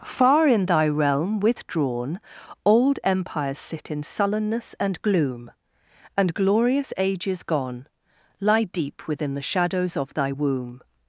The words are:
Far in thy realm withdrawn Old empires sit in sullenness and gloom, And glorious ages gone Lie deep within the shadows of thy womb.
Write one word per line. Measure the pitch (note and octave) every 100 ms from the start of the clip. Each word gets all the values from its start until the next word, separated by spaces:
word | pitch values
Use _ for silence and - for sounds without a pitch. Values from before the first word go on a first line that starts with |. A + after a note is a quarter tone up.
Far | - - B3+ D4+ D#4
in | A3
thy | F#3 D#3+ D#3
realm | D3 C#3+ C#3 F3+ G#3+
withdrawn | G#3 A#3+ - E3 C#3 A#2+ B2 F3 - - - -
Old | G#3 A3 C4 C#4
empires | - F#3+ F3+ D#3 C#3 C#3
sit | - D#3+ -
in | D3+
sullenness | D3 - G3+ G#3+ G#3+ A#3 - -
and | G3 F#3
gloom, | G#3+ F3+ C#3 A#2+ A#2+ _ _ _ _ _ - -
And | F#3+
glorious | E3+ F#3+ G#3 A#3+ C#4 C4+ -
ages | F#3+ F#3+ G3 F#3
gone | - D#3 B2+ B2 B2 _ _ _ _ _
Lie | G3+ A3
deep | G3+ F3+ D3 - -
within | D3 D3
the | C#3
shadows | - F#3 F3 F#3 F3+
of | E3+ C3+
thy | - C#3
womb. | C#3 D3 C3 B2 B2 _ _